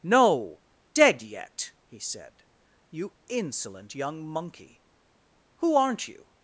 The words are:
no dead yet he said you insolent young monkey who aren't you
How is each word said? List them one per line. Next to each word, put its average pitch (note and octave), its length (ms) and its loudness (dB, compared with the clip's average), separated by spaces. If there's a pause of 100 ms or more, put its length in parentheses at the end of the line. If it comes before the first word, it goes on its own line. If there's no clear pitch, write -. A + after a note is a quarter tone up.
no E3 580 4 (320)
dead B3 280 6
yet - 520 -14 (120)
he A#2 140 -20
said E2 440 -14 (460)
you E3+ 260 -10 (140)
insolent A#2 680 -8
young D3+ 300 -8
monkey D#3+ 560 -10 (760)
who E4 180 0
aren't C4 340 2
you - 220 -20 (140)